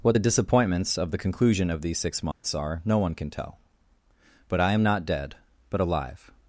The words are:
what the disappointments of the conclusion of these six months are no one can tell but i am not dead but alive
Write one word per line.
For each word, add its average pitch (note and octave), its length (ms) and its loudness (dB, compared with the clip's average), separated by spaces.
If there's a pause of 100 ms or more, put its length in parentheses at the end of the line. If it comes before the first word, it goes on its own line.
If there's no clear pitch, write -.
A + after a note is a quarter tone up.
what A2+ 160 4
the A2+ 60 4
disappointments G#2 800 2
of E2 120 -2
the - 60 -2
conclusion F#2+ 540 2
of D#2+ 100 -4
these E2 180 -4
six - 240 -4
months - 320 -6
are D2+ 320 -4
no G#2+ 140 2
one F2+ 160 0
can D2 160 -6
tell - 300 -12 (880)
but F2+ 120 0
i F#2+ 120 4
am G#2+ 100 4
not G#2 220 0
dead C#2+ 320 -4 (340)
but G2 100 -2
alive D#2 540 -2 (140)